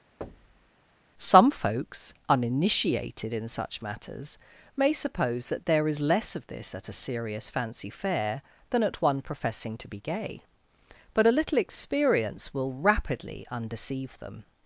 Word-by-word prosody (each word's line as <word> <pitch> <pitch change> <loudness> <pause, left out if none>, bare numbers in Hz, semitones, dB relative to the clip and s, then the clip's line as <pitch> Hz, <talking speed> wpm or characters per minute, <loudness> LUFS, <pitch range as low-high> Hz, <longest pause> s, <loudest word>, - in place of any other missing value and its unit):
Some 270 - +9
folks, - - -4 0.2
uninitiated 125 - -2
in 115 0 -8
such 115 - +1
matters, 115 +6 -5 0.4
may 275 +2 0
suppose 130 - -1
that - - -8
there 155 -2 -1
is 150 -1 -3
less 170 +9 +2
of - - -13
this - - +1
at - - -7
a - - -12
serious 110 -4 +2
fancy 110 -4 -4
fair 135 - -7 0.3
than 245 -2 -2
at 205 - -5
one 135 -1 -2
professing 115 -6 -5
to - - -14
be 105 - -15
gay. 100 - -10 0.7
But 220 +1 +1
a - - +5
little 310 +6 -3
experience 275 - +5
will 135 -1 -7
rapidly 145 - -4
undeceive 120 +3 -2
them. 110 +2 -18
130 Hz, 140 wpm, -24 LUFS, 115-175 Hz, 0.7 s, Some